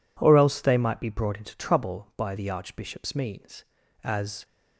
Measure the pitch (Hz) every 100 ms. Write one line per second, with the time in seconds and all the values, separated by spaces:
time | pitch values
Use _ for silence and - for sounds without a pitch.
0 | _ - 143 147 143 - - 123 117 113
1 | 117 104 107 104 107 - - 156 95 92
2 | - - 104 98 98 90 - - 101 -
3 | - 143 120 98 - - _ _ _ _
4 | - 104 101 - - _ _